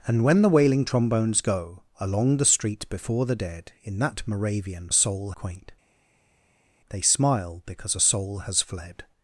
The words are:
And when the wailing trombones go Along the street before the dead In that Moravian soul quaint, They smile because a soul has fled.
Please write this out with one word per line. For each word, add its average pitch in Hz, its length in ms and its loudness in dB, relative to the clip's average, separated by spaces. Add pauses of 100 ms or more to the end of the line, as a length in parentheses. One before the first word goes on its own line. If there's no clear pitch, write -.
And 117 160 2
when 165 180 6
the 208 80 6
wailing 139 360 6
trombones 113 560 2
go 90 440 -2 (180)
Along 104 360 2
the 139 80 0
street - 440 0
before 117 360 -2
the 123 100 -2
dead 85 380 -10 (100)
In 101 160 -8
that 123 280 -4
Moravian 98 640 -4
soul 98 420 0
quaint, 92 380 -12 (1160)
They 98 120 -8
smile 98 640 2
because - 300 -6
a 98 40 -8
soul 98 400 0
has 92 220 -2
fled. 87 440 -12 (200)